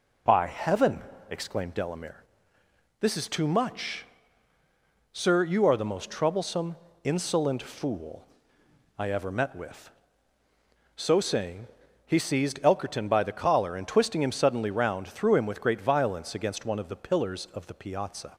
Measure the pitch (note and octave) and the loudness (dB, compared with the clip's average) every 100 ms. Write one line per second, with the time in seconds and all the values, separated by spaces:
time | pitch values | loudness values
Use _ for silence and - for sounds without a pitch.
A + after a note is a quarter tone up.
0 | _ _ - G2+ F2 - - G#3 C4+ D#2+ | _ _ 4 4 4 -4 -2 4 2 2
1 | - - - - - G#2+ F2+ F#2 F2 E2 | -12 -20 -12 -10 -6 -4 -4 -4 -6 -6
2 | D#2+ - _ _ _ _ _ _ _ _ | -12 -16 _ _ _ _ _ _ _ _
3 | G#3+ E3 - - D3+ F#3+ B3 - - - | -2 -2 -6 -2 2 2 0 -6 -10 -10
4 | - _ _ _ _ _ _ _ _ _ | -14 _ _ _ _ _ _ _ _ _
5 | _ - F3+ F3 E3+ G3 F#3+ A#2+ G#2+ F#2 | _ -2 2 4 4 4 6 4 2 -4
6 | - - D#3 F#3+ E3+ F3 E3+ E3 - _ | -8 0 0 0 -2 -4 -6 -10 -20 _
7 | C3+ E3+ - E3+ D3 B2+ - - D3 F#2+ | -2 -2 0 0 2 -2 -6 -6 -4 -4
8 | D#2 - - _ _ _ _ _ _ - | -8 -14 -20 _ _ _ _ _ _ -6
9 | G#2 G2 F#2+ G2 C#3 F2+ D#2+ - - _ | -2 -2 -2 -2 -4 -4 -14 -14 -20 _
10 | _ _ _ _ _ _ _ _ _ - | _ _ _ _ _ _ _ _ _ -8
11 | - F3 G3 A#2+ F2+ F2+ A#2 _ _ _ | 2 2 4 -2 -2 -10 -16 _ _ _
12 | _ E3 - C3+ C#3 - C#3+ F#3 C3 A#2+ | _ 0 2 0 0 4 4 4 0 -4
13 | G#2 G#2+ G2+ - F3 D3 F#2 F2+ F#2+ A3 | 2 2 2 0 2 2 2 -4 2 2
14 | A3+ - C3+ - C#3 A#2+ G#2+ G2+ A#2 F#2+ | 4 0 0 4 2 2 -2 0 0 0
15 | F#2 - G#3+ F#3 G#2 G2+ B2 A2+ G2+ C#3+ | -8 -2 4 4 2 -2 0 0 2 2
16 | B2 F2+ E2 G2+ G#2 - A2+ G#2 E2+ F#2+ | 2 -2 -8 -4 -4 -4 -4 -4 -6 -12
17 | - F3+ G#2 F#2 - G2+ - - G2+ F#2 | -2 0 0 -4 -10 -12 -12 -14 -8 -6
18 | G2+ - - | -8 -10 -16